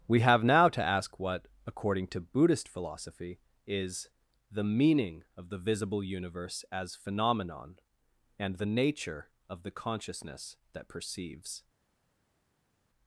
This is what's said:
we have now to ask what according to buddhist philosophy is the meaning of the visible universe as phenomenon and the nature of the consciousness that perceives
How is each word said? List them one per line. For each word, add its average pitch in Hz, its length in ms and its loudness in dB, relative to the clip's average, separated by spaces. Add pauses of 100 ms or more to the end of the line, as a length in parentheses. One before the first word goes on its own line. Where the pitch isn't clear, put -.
we 117 140 6
have 120 220 6
now 151 260 8
to - 120 0
ask 92 380 0
what 92 280 -4 (180)
according 95 420 -2
to 92 140 -6
buddhist 143 460 2
philosophy 87 720 -10 (260)
is 95 440 -4 (420)
the 104 120 -2
meaning 110 600 4 (140)
of 90 120 -16
the 98 80 -6
visible 101 460 0
universe 90 680 -6
as 92 240 -6
phenomenon 98 800 -2 (600)
and 95 200 -4
the 104 80 -2
nature 107 680 -2 (180)
of 90 160 -10
the 98 80 -10
consciousness - 840 -8 (180)
that - 160 -14
perceives - 760 -12 (1400)